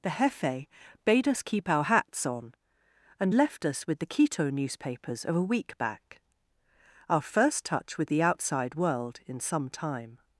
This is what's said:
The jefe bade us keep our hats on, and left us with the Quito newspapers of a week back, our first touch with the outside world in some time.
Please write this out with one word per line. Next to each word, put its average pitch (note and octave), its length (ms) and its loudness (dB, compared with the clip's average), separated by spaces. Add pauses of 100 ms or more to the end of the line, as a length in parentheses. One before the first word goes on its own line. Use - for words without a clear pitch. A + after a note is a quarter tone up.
The E3+ 160 -4
jefe C#3+ 500 0 (380)
bade B3 220 6
us C#4 160 0
keep - 260 -2
our D3+ 140 4
hats - 440 0
on, A#2+ 300 -6 (640)
and F#3+ 160 2
left C#4 320 2
us C#3+ 220 -4
with D#3 120 -2
the - 140 -8
Quito D#3+ 380 2
newspapers C3+ 760 -6
of E3 100 0
a E3+ 80 2
week G#3 360 -2
back, - 420 -6 (880)
our D#3+ 140 2
first - 420 2
touch - 320 -4
with D3+ 120 -2
the D3+ 140 2
outside C#3 520 0
world C3+ 520 -2
in B2+ 140 -10
some C#3 300 -4
time. A#2+ 480 -8 (220)